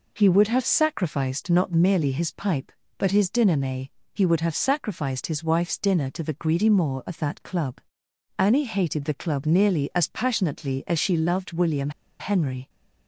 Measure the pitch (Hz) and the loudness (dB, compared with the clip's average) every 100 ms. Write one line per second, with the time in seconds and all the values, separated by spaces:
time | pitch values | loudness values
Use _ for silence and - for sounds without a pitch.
0 | _ - 202 185 208 240 - - 311 - | _ 2 4 6 4 0 0 2 0 0
1 | 165 147 131 131 - 175 185 165 185 190 | -4 0 -2 -4 2 2 2 2 4 2
2 | 143 135 170 - 208 143 - _ _ _ | 0 -2 -4 -4 -2 -2 -4 _ _ _
3 | 196 202 190 240 208 151 135 131 135 _ | 0 2 0 2 2 2 0 -4 -8 _
4 | _ - 185 165 165 - - 285 - - | _ -2 2 2 0 -2 -2 -2 -4 -4
5 | 139 131 - 151 160 165 175 - 196 180 | -4 -4 -4 -4 0 0 0 -2 0 0
6 | 135 - 156 147 156 170 214 202 151 131 | 0 -4 -6 -2 0 2 2 2 2 -2
7 | - - 147 - - 185 139 - _ _ | -6 -4 -4 -6 -6 -4 -4 -6 _ _
8 | _ _ _ - 196 262 254 190 175 151 | _ _ _ -2 2 2 0 -2 0 -2
9 | 143 139 170 139 151 175 208 170 139 - | -4 -4 -2 -2 2 2 2 2 0 -2
10 | - - 247 240 170 - 139 135 - 170 | -4 -2 -4 0 -2 -2 -4 -4 -2 -2
11 | - 165 165 185 190 165 175 143 139 - | 0 0 0 -2 -4 -2 0 0 -2 -6
12 | _ _ - 196 143 127 127 _ _ _ | _ _ -2 0 0 -4 -10 _ _ _